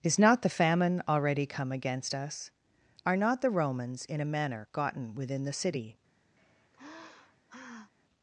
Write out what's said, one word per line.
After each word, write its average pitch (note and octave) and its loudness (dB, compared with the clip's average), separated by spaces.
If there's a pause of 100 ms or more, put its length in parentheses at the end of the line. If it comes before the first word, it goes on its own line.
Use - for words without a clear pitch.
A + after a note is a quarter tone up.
Is E3 2
not A3 8
the F#3 2
famine F3 4
already C#3+ 2
come C3+ -4
against C3 -4
us? C#3 -8 (520)
Are F#3 2
not A3+ 2
the C4 2
Romans B2+ 0
in D3+ -4
a D3 0
manner D3 -2
gotten C3+ -4
within C3+ -4
the C#3 -4
city? B2+ -4 (2250)